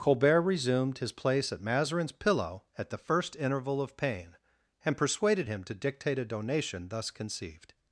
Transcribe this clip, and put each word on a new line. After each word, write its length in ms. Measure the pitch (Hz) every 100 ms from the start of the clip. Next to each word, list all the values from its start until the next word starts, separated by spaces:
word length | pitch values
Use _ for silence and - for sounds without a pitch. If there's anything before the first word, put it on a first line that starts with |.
Colbert 400 | 143 127 143 165
resumed 560 | 180 180 123 127 131 131
his 140 | 120
place 400 | - 135 135 -
at 100 | 90
Mazarin's 500 | 101 127 143 170 165
pillow 520 | - 208 165 85 92 _ -
at 100 | 104
the 80 | 107
first 400 | - 165 - -
interval 460 | 135 139 131 139
of 160 | 139 -
pain, 400 | 139 98 85 - _ _ _ _ -
and 100 | 143
persuaded 540 | 147 - 208 202 127
him 160 | 107
to 100 | -
dictate 460 | 104 139 139 151 135
a 60 | 113
donation 640 | 110 110 151 - 92 90
thus 200 | 113 -
conceived. 640 | - 107 - 87 78 - _ _